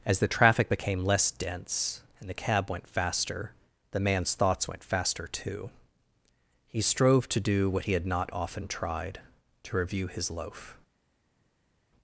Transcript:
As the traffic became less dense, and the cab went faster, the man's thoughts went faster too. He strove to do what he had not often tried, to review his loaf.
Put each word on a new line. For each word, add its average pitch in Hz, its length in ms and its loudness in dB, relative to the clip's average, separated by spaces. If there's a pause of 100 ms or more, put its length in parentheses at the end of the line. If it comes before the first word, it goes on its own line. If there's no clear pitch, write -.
As 101 140 2
the 104 80 2
traffic 117 440 6
became 98 340 -2
less 101 260 2
dense, - 720 -6 (180)
and 104 80 -12
the 92 100 -8
cab 101 320 0
went 87 160 -6
faster, - 680 -4 (380)
the 101 80 -2
man's 98 340 2
thoughts - 360 2
went 90 160 -10
faster - 440 -4
too. 98 440 -8 (960)
He 110 140 -2
strove 131 480 4
to 113 120 0
do 98 280 2
what 92 160 0
he 101 80 0
had 87 120 0
not 90 260 -2
often - 360 -6
tried, 85 540 -6 (420)
to - 140 -4
review 92 300 0
his - 220 -6
loaf. - 480 -10 (1300)